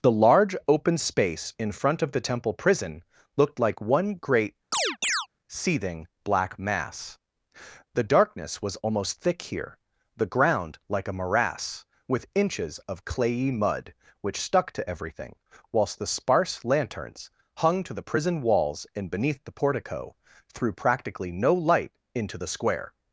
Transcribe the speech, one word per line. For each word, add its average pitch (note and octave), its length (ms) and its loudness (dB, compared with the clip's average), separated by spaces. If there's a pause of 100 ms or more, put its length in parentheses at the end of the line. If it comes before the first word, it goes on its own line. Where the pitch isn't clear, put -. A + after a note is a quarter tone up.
The B2+ 80 8
large C#3+ 440 8 (120)
open D#3 300 4
space - 640 -2
in G#2+ 120 -2
front C#3+ 300 0
of C#3+ 100 -2
the B2+ 100 -2
Temple A#2 340 -4
Prison F#2+ 480 0 (340)
looked D3 220 2
like A2 200 2
one D#3+ 360 0
great, A#2 400 0 (920)
seething, F#2 580 -4 (200)
black F#2+ 340 0
mass. - 580 -4 (760)
The A#2+ 100 0
darkness B2 580 0
was G2+ 160 -4
almost G#2+ 440 -2
thick F3 220 -2
here, - 340 -8 (400)
the A2 80 2
ground B2 520 2 (120)
like G2 180 -2
a F#2+ 60 -4
morass, F#2 720 -2 (220)
with B2 260 -2
inches G#2+ 540 -2
of F2+ 180 -10
clayey B2 460 0
mud, E2 420 -2 (280)
which G2 200 -4
stuck - 300 0
to - 180 -6
everything, D#2+ 460 -10 (360)
whilst G#2 280 0
the G2+ 80 -6
sparse - 580 0
lanterns, G#2 640 -4 (280)
hung F3+ 260 2
to - 100 -10
the F#2+ 80 -6
prison D#3 400 0
walls E2+ 540 2
and G2 160 -6
beneath C3+ 320 -2
the - 100 -16
portico, G#2 640 -4 (360)
threw A2+ 220 -2
practically G#2 580 0
no A2+ 220 2
light D#3+ 380 2 (240)
into G#2+ 200 -4
the E2+ 120 -6
square. F#2+ 480 -4 (160)